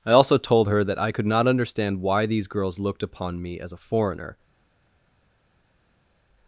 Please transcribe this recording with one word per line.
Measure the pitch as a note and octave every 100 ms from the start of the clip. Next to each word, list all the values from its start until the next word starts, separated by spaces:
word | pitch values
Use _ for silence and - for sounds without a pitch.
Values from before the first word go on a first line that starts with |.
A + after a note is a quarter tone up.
I | A2+
also | B2 C#3 C#3
told | - A2+ G#2
her | G#2
that | G2+ -
I | A2
could | A2+ G#2+
not | A2 B2
understand | B2+ A#2 - G#2 F#2+
why | F#2+ G2+ G#2+
these | A2 G2
girls | G#2 F#2+ F2+
looked | G2+ -
upon | G2 - F2+ F2
me | F2 F2
as | F2
a | F2
foreigner. | - A2+ G#2 E2 D#2+ - _ _ _ _ _ _ _ _ _ _ _ _ _ _ _ _ _ _ _ _